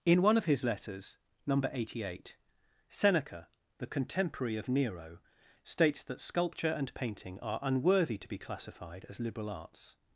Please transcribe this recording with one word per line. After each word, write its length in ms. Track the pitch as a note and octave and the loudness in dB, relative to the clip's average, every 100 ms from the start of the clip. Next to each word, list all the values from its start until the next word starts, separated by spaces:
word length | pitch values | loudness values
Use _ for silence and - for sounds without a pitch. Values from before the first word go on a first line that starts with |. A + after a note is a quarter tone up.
In 200 | - F3+ | 6 8
one 120 | F#3+ | 8
of 100 | A3+ | 6
his 180 | D#3+ C#3 | 4 2
letters 560 | B2 G#2 - F#2+ - - _ _ | 4 0 -4 -8 -10 -16 _ _
(number 240 | - C#3 C3+ | 0 2 2
eighty 320 | C3+ A2 A#2 | -2 -4 -2
eight) 320 | G2 F2+ - - _ _ _ _ _ | -4 -6 -12 -20 _ _ _ _ _
Seneca, 600 | - G3+ F3 - E2+ - _ _ _ | 2 4 4 0 -12 -14 _ _ _
the 80 | |
contemporary 720 | B2 - C3 F#3 F3+ - A#2+ G#2+ | -4 -2 -2 0 -2 0 -2 -2
of 100 | G#2+ | 0
Nero, 520 | C3 B2+ F2 E2 E2+ _ _ _ _ | 0 0 -2 -10 -16 _ _ _ _
states 400 | - - D#3+ D3 | -14 4 4 4
that 140 | - C3+ | -10 -8
sculpture 520 | - F3 F3 - D#3+ | -4 0 -2 0 -2
and 200 | D#3 C3+ | 0 -4
painting 440 | - A#2+ G#2 F#2 F#2 | -2 -4 -4 -10 -6
are 200 | A2 G#2+ | -4 -2
unworthy 560 | C#3 C3 D3 F#3+ D#3+ G#2+ | 0 2 4 4 2 -4
to 100 | - | -6
be 120 | G2 | -8
classified 680 | - G2+ - - E2+ F2+ - | -6 -8 -8 -12 -12 -12 -12
as 100 | - | -6
liberal 320 | A#2 A2 G#2 | -4 -4 -6
arts. 460 | F2 E2 - - _ _ | -6 -10 -18 -20 _ _